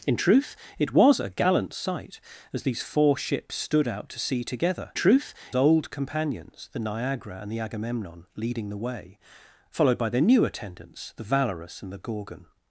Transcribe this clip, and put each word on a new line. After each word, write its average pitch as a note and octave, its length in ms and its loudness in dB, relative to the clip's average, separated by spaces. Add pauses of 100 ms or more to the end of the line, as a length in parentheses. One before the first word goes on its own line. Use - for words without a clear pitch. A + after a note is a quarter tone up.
In B2 100 2
truth, B3 380 4 (240)
it D3 140 0
was A3+ 260 8
a G#2 100 -4
gallant A2+ 440 2
sight, - 460 -6 (340)
as C3 100 -4
these B2+ 180 -2
four D3 360 4
ships - 380 -6
stood D3+ 320 0
out G#2 220 -8
to - 100 -12
sea B2 240 -2
together C3 520 -4
truth B3 380 4 (200)
old D3 380 4
companions, C#3 800 -4
the A#2 80 -6
Niagara A2 600 -4
and G#2+ 120 -8
the A2+ 80 -4
Agamemnon, A2 640 -6 (100)
leading A2+ 340 -4
the G#2 80 -6
way, G2+ 420 -8 (500)
followed C3+ 300 2
by A2+ 100 0
their A#2+ 120 2
new A3 220 6
attendants, F2+ 720 -8
the - 80 -10
Valorous G2+ 600 -2
and F#2 80 -8
the F#2+ 80 -10
Gorgon. G2 460 -8 (240)